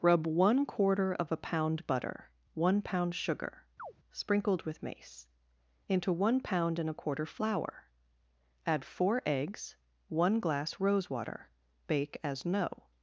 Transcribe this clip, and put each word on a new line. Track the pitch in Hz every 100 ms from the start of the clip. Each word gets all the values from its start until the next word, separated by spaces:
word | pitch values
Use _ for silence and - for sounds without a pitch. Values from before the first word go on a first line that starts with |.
Rub | 175 170
one | 160 160 190 254
quarter | 285 - 196 196 190
of | 185 160
a | 175
pound | - 165 156 156
butter, | - 131 - - - _ _
one | - 175 202
pound | - 185 175
sugar, | 175 - 147 - - _ - - - _
sprinkled | - - 208 202 185
with | 160 160
mace, | - - - - - _ _ _ _ _ -
into | 185 185
one | 170 208 254
pound | - 180 170 165
and | 160
a |
quarter | 156 - 139
flour, | 156 - 220 196 - - - _ _ _ _ _ _ _ -
add | 156
four | - - 180 240
eggs, | - 135 156 208 - - _ _ _
one | 160 180 220
glass | 180 143 151 -
rose | 196 202 185
water, | 123 - - - _ _ _ -
bake | 151 147 -
as | 147 135
No. | 175 202 175 - _ _